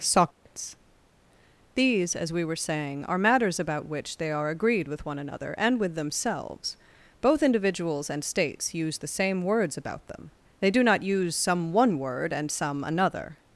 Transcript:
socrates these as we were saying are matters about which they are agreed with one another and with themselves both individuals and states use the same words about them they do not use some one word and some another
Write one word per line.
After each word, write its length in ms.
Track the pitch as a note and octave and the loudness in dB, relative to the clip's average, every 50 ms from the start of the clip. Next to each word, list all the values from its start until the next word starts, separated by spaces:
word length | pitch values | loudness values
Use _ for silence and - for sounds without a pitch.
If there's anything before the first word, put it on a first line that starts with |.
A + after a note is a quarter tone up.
| - | 0
socrates 720 | - - F#3+ F3 - _ _ _ - _ - - - - _ _ _ _ _ _ _ _ _ _ _ _ _ _ _ _ _ _ _ _ | 4 4 4 4 4 _ _ _ -18 _ -14 -14 -14 -14 _ _ _ _ _ _ _ _ _ _ _ _ _ _ _ _ _ _ _ _
these 400 | B3+ C4 C4 A#3+ G3 F3 E3+ - | 2 4 4 4 2 2 0 -2
as 180 | - E3+ D#3 E3 | -4 -4 -2 -2
we 100 | F3 E3+ | -2 -2
were 120 | D#3 E3 | -2 -4
saying 500 | D#3+ - - D#3 D3+ D3 C#3 C#3 C#3+ C#3+ | -4 -2 -2 -2 -2 -2 -4 -6 -6 -4
are 140 | - F3+ F#3 | -2 0 2
matters 400 | G3 A3 B3 C4 A#3 F#3+ E3 - | 4 4 4 4 4 2 0 -2
about 280 | E3 E3 D3+ D3+ - | -2 -2 -4 -4 -6
which 300 | D3 D3+ C#3+ - - - | -6 -8 -6 -6 -8 -8
they 140 | - E3 D#3 | -6 -4 -2
are 180 | D3+ D3 D3+ D3+ | -2 -2 -2 -2
agreed 380 | D#3+ D#3+ G#3+ A3+ A#3+ G3+ D3+ | -2 0 2 2 2 2 0
with 180 | C#3 D3 D3+ - | -4 -6 -8 -6
one 140 | D3+ C#3+ C#3+ | -8 -8 -6
another 340 | C#3+ C#3+ - - C#3 D3+ D#3 - | -8 -8 -10 -8 -8 -8 -4 0
and 200 | G3+ A#3 B3+ A#3 | 2 2 2 2
with 140 | G#3 F3 D#3+ | 0 -2 -2
themselves 840 | E3 D3+ D3+ - - - A#3+ F#3+ C#3 - - - - - - - _ - - - - - - _ _ | -2 -4 -2 -4 -2 -2 -2 -2 -4 -6 -10 -12 -8 -8 -10 -10 _ -20 -20 -20 -20 -20 -20 _ _
both 220 | - B3+ D#4 D4+ D#4 | 4 4 4 6 4
individuals 680 | C#4 A#3 A3 F#3+ G3 F3 - F3 E3+ D3+ C#3+ D3 - | 4 4 4 2 0 0 0 -4 -2 -2 -4 -4 -4
and 140 | D3 D3 C#3+ | -6 -4 -4
states 500 | - - G3+ E3+ C#3 - - - - - | -2 0 0 0 0 -2 -6 -8 -6 -4
use 240 | E3 D#3+ D#3+ D3 | -2 -4 -4 -4
the 100 | - - | -6 -8
same 360 | D3 - - F#3+ F#3+ F#3+ F#3 F3 | -8 -2 0 0 0 0 0 0
words 340 | F#3 G#3+ A#3 G3+ D#3 - | 2 2 2 2 0 -2
about 300 | - - - - - - | -8 -8 -8 -10 -10 -12
them 240 | - - - - D3+ _ _ _ _ _ _ | -14 -14 -14 -14 -18 _ _ _ _ _ _
they 120 | G3 G3 | 0 4
do 120 | G3 B3+ B3 | 4 6 6
not 200 | A#3 G3+ F#3 F3 | 6 4 4 2
use 320 | F#3+ G3 F#3+ F#3 E3+ D#3 | 0 0 0 0 0 0
some 360 | - - F#3+ F3+ F3+ E3+ E3 | 0 0 2 2 0 0 2
one 280 | E3 G#3+ B3+ A#3+ F3+ C3+ | 4 4 6 6 4 0
word 340 | C3+ C3 B2 C3 D3+ E3 D3 | -2 -4 -2 -2 -2 -2 -2
and 160 | C#3+ D3+ D3 | -2 -2 -4
some 340 | - - E3+ D3 C#3+ C#3+ C#3 | -4 -2 -2 -2 -2 -4 -4
another 540 | - D#3+ F3+ F#3+ F3 - - - - D#3+ _ _ _ _ | -2 0 2 2 2 0 -4 -10 -10 -14 _ _ _ _